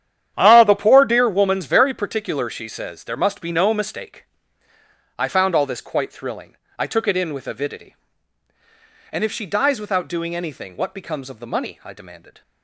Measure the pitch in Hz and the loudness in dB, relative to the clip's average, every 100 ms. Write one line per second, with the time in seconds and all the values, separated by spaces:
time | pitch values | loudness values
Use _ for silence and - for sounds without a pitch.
0 | _ _ _ - 185 233 208 202 214 269 | _ _ _ 2 8 8 8 4 6 6
1 | 254 240 240 180 196 190 143 180 277 - | 6 2 2 2 2 0 2 2 2 0
2 | 196 220 208 147 117 - 113 - 101 85 | -6 -6 -4 -4 -4 -6 -12 -8 -10 -10
3 | - 120 185 - 170 165 202 214 202 - | -10 -2 -2 -2 -4 0 2 0 -4 -8
4 | 98 - _ _ _ _ _ _ _ _ | -14 -18 _ _ _ _ _ _ _ _
5 | _ - 131 190 190 165 139 123 - 151 | _ -6 0 2 2 2 0 -4 -4 -4
6 | 135 - 131 104 87 _ _ - 135 226 | -4 -8 -8 -8 -12 _ _ -8 -2 -2
7 | 214 185 175 139 127 110 143 92 - _ | 0 -2 -4 -6 -8 -6 -6 -6 -18 _
8 | _ _ _ _ _ _ _ _ _ _ | _ _ _ _ _ _ _ _ _ _
9 | _ 165 214 - 190 202 277 233 208 190 | _ -6 -4 -6 -4 0 0 -2 -4 -4
10 | 147 170 165 170 175 135 98 92 175 196 | -2 -6 -4 -6 -8 -8 -12 -6 -6 -6
11 | - 151 131 110 117 214 277 85 98 98 | -8 -8 -8 -12 -6 -6 -6 -14 -18 -16
12 | 92 87 78 - _ _ | -18 -20 -20 -20 _ _